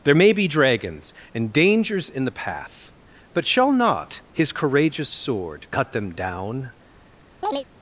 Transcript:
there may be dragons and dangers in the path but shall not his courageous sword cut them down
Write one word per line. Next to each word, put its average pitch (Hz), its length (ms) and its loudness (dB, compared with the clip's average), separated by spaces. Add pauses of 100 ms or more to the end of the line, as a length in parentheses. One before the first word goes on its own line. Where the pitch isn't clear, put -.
there 143 120 6
may 196 180 6
be 196 140 0
dragons 120 640 0 (180)
and 113 220 -4
dangers 196 560 2
in 131 160 -6
the 123 60 -2
path - 640 -12 (400)
but 170 120 -2
shall 254 240 4
not 233 520 0 (100)
his 160 200 0
courageous 147 580 0
sword 90 600 -6
cut - 220 -4
them 101 220 -6
down 95 580 -8 (1080)